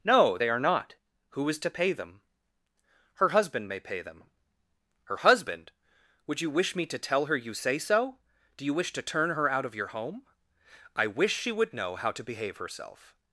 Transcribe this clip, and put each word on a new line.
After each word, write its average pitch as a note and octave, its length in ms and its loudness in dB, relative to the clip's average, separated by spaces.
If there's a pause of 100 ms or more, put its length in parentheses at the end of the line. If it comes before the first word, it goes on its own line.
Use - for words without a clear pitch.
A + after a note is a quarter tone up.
'No, F#3+ 340 6
they A#2 140 2
are A#2 100 2
not. D3+ 360 0 (360)
Who C#3+ 180 -2
is D3+ 100 -2
to E3+ 120 -2
pay F#3 220 0
them?' F2+ 280 -10 (920)
'Her F#3 140 2
husband D3+ 380 2
may F#2+ 120 -6
pay F#2 220 -6
them.' E2 240 -16 (800)
'Her G2 120 -6
husband! B2 540 4 (560)
Would D3+ 140 -4
you E3 80 -2
wish E3 260 0
me F3 100 -2
to C3 140 -8
tell C#3+ 260 0
her D3+ 100 0
you A#2 180 -6
say C3 260 -2
so? A#3+ 400 0 (360)
Do C#3 100 -12
you C#3+ 80 0
wish E3+ 200 -2
to C3 80 -6
turn D#3+ 300 -2
her D3 180 0
out C3+ 160 0
of A#2 100 -8
your G#2 120 -4
home?' C#3 380 -8 (720)
'I A3 120 2
wish C#3+ 260 2
she - 180 -4
would A3 220 0
know F#2 220 -4
how G#2+ 160 -2
to - 120 -10
behave A2 340 -6
herself.' - 580 -14 (180)